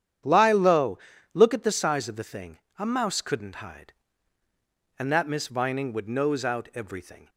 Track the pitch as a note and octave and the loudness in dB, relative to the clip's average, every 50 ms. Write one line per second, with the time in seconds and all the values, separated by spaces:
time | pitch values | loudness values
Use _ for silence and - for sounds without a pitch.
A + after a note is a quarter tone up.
0 | _ _ _ _ _ B2+ D#3+ G3 A3 A3 G#3+ G3+ F3+ F#3 E3+ D#3 C#3 A2+ F2+ - | _ _ _ _ _ 4 6 6 6 6 4 6 6 6 6 6 4 0 -4 -8
1 | - - - - _ _ _ D#3+ A3 A3+ C4+ A3 - G#3+ G3+ - - D#3+ D3 C#3+ | -14 -20 -20 -20 _ _ _ 6 6 6 6 -2 -2 -4 -2 0 -2 0 -2 -2
2 | B2+ A#2+ G#2 A2 A2 - - G#2 F#2 E2+ D#2+ _ _ _ _ - G3+ A3+ B3 C4 | -4 -6 -8 -10 -12 -10 -10 -12 -12 -12 -16 _ _ _ _ -8 -6 -4 -2 -2
3 | A#3 G3 - - - - D3 A2+ G2+ G2 F#2 - A2 F2+ F2 - D2+ - _ _ | -2 -2 -4 -6 -4 -4 -6 -6 -6 -14 -14 -14 -14 -14 -16 -20 -20 -20 _ _
4 | _ _ _ _ _ _ _ _ _ _ _ _ _ _ _ _ _ _ _ _ | _ _ _ _ _ _ _ _ _ _ _ _ _ _ _ _ _ _ _ _
5 | B2+ C3+ D3+ E3 D#3+ D3 D3 D3 D3 - A#2+ B2 B2 C3 C3 C3+ C#3 C3 A2 A2 | -4 0 0 0 0 -2 -6 -6 -6 -6 -4 -2 -2 -2 -2 -4 -4 -4 -6 -6
6 | G2+ G#2 A#2+ C3+ C#3+ D3 D3 C3 A#2+ B2 A#2+ A#2+ A2 - - A#2+ A2 F2+ F#2+ F2+ | -6 -4 -2 -2 0 0 0 -2 -2 -4 -4 -4 -8 -10 -10 -10 -10 -10 -12 -14
7 | - - D#2 D2+ D#2 _ _ | -14 -16 -20 -20 -20 _ _